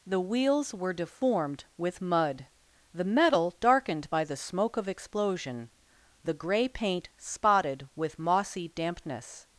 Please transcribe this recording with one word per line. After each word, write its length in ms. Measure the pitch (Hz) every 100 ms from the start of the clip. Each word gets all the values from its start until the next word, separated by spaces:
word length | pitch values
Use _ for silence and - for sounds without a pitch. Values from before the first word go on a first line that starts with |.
The 140 | - 190
wheels 540 | 185 240 269 285 277
were 200 | 202 185
deformed 720 | 170 165 - 262 208 147 143 - -
with 240 | 175 -
mud, 460 | 180 170 156 135 135 _ _ _ _
the 100 | 165
metal 520 | 185 240 330 185 170 -
darkened 520 | 233 262 247 156 147
by 140 | 160
the 140 | 156 135
smoke 400 | - 185 226 226
of 100 | 196
explosion, 800 | 185 - 214 208 185 139 120 117 _ _ _ _ _
the 100 | 160
gray 340 | 156 165 208 254
paint 420 | - 208 180 - _
spotted 720 | - - 214 202 156 135 139 -
with 220 | 160 -
mossy 520 | 165 185 202 196 170
dampness. 760 | - 165 170 160 120 - - -